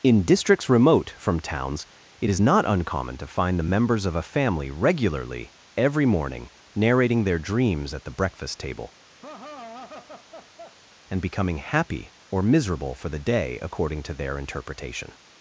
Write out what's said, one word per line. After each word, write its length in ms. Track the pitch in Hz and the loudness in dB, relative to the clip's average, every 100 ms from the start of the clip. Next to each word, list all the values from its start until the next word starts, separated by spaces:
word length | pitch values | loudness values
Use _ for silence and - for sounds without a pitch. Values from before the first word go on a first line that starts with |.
In 200 | 135 113 | 6 6
districts 440 | 85 190 - 196 - | 6 4 6 2 6
remote 460 | 120 135 127 - | 6 8 6 2
from 240 | - - 82 | -4 -2 -2
towns 460 | - 73 67 73 - - - - | -2 -6 -4 -6 -10 -20 -20 -4
it 100 | 110 | -2
is 120 | 92 | 4
not 280 | 107 208 - | 4 4 2
uncommon 500 | 98 85 76 62 65 | 0 0 -4 -6 -10
to 80 | |
find 340 | 71 - 90 90 | -6 -2 0 0
the 120 | 80 | 2
members 340 | 95 117 113 | 2 2 2
of 100 | 98 | 0
a 80 | 82 | -2
family 480 | - 147 131 82 69 | -2 -2 0 -2 -4
regularly 840 | 71 127 175 107 71 62 62 57 - - - | 0 0 2 0 -2 -6 -10 -12 -20 -8 -2
every 260 | 135 147 | 0 2
morning 460 | 139 90 69 62 62 - - | 2 2 0 -6 -14 -20 -10
narrating 500 | 104 110 127 123 117 | 0 2 4 4 2
their 140 | 98 85 | 2 0
dreams 560 | 80 110 123 78 71 | 0 0 2 0 -4
at 100 | 69 | -8
the 80 | - | -10
breakfast 480 | 64 95 - 67 - | -4 -4 -4 -10 -8
table, 340 | 69 57 57 _ - - 277 262 277 285 226 233 233 285 - 285 - 320 - - 330 - - - - | -10 -10 -12 _ -20 -20 -18 -16 -16 -16 -16 -16 -16 -18 -18 -20 -20 -20 -20 -20 -20 -20 -20 -20 -8
and 120 | 92 | -6
becoming 340 | 87 - 92 78 | -4 -2 -2 -2
happy 560 | - 151 165 67 50 - - | -2 -2 -2 -6 -10 -20 -4
or 120 | 95 | 0
miserable 520 | 101 160 107 78 69 | 4 2 2 -4 -4
for 140 | 64 85 | -6 -6
the 120 | 76 | -4
day 380 | 71 117 69 62 | -2 0 -2 -6
according 400 | - - 80 76 | -8 -4 -2 -2
to 120 | - | -6
their 240 | 71 69 71 | -6 -4 -6
interpretation. 760 | 69 71 67 67 65 - - - - - | -6 -10 -10 -12 -10 -10 -14 -18 -20 -20